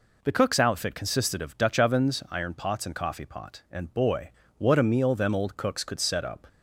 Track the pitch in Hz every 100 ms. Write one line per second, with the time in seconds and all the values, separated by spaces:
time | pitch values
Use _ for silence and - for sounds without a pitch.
0 | _ _ - - 262 - 120 98 - -
1 | 101 131 120 90 76 - 110 - 117 127
2 | 135 131 - 90 87 85 95 104 95 78
3 | 85 76 76 - 50 - _ 90 85 -
4 | 127 73 - _ _ _ 110 151 113 120
5 | 131 113 101 98 101 - 104 - - 98
6 | - 90 62 52 - _